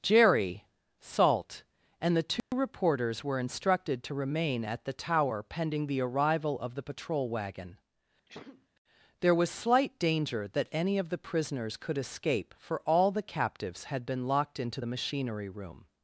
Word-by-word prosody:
Jerry, 180 - +6 0.3
Salt, - - +2 0.4
and 170 +1 +3
the 165 - +3
two 240 +9 -3
reporters 150 - 0
were 140 -2 -1
instructed 140 +1 0
to 145 - -6
remain 140 -3 -1
at 115 +3 -6
the 135 - -4
Tower 140 -8 +1
pending 155 +5 -3
the 140 -2 -1
arrival 145 +4 +1
of 125 -1 -6
the 140 - -6
patrol 140 0 -4
wagon. 100 -5 -6 1.4
There 175 -1 +6
was 175 0 +2
slight 255 +3 +3
danger 150 - +1
that 135 +8 -1
any 185 +6 +1
of 180 -4 -2
the 175 - -2
prisoners 135 -9 -3
could 160 -3 -4
escape 130 -3 -2
for - - -5
all 180 +6 +5
the 210 +1 -1
captives 90 - -4
had 135 -4 -4
been 125 0 -4
locked 145 +1 +1
into 125 0 -4
the 120 -1 -4
machinery 120 -6 -3
room. 95 -4 -13
140 Hz, 155 wpm, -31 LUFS, 120-165 Hz, 1.4 s, Jerry